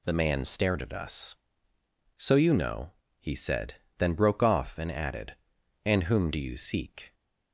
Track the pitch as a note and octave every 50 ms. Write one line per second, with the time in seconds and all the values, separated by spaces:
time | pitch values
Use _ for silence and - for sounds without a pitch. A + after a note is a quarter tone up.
0 | _ - E2 E2 D#2+ D#2 C#2+ C2+ C2 - - - G2 F#2 F#2 D#2+ - - - F#2+
1 | - - - - - - - _ _ _ _ _ _ _ _ _ _ _ _ _
2 | _ _ _ _ - - C3+ C#3+ D#3 E3+ D#3 F#2+ C#2 A#1+ G#1+ A1 C2 - _ _
3 | _ _ _ _ _ D#2 C#2 - - - C#2 A1 G#1+ - - - _ _ _ -
4 | F#2 F2 E2 D#2+ G#2 G#2 G#2 - A#2 A2+ G2+ D2+ - - - - D#2+ E2 - D2
5 | D#2 C#2 B1 A1+ G#1+ - - _ _ _ _ _ _ _ _ _ _ G#2 G#2+ G2+
6 | F2 E2+ A2+ G#2+ F2+ D#2+ D2 D2+ C#2 B1+ B1 - - - - E2+ D2+ - _ -
7 | - - _ _ _ _ _ _ _ _